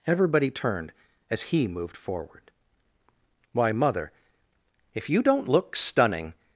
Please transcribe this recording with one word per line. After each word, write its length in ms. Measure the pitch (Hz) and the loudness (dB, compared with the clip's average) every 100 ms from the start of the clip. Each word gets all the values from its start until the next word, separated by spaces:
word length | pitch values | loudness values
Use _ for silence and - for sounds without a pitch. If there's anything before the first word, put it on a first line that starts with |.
| - | 0
Everybody 420 | 175 175 151 139 | 2 2 2 0
turned 440 | - 123 92 80 _ _ _ _ | -2 -2 -2 -8 _ _ _ _
as 140 | 113 | -8
he 240 | - 165 110 | -2 0 0
moved 280 | 87 87 | -4 -8
forward. 560 | - - 90 80 - _ _ _ _ _ _ _ _ _ _ _ | -8 -8 -8 -10 -18 _ _ _ _ _ _ _ _ _ _ _
"Why, 180 | 120 117 | -2 0
Mother, 400 | 110 143 92 76 _ _ _ _ _ _ _ _ | 2 0 0 -8 _ _ _ _ _ _ _ _
if 160 | 113 - | -10 -2
you 120 | 175 | 2
don't 260 | 269 277 127 | 2 0 2
look 280 | 151 - | 2 2
stunning 580 | - - - 117 82 80 - _ | -4 0 4 2 2 -8 -14 _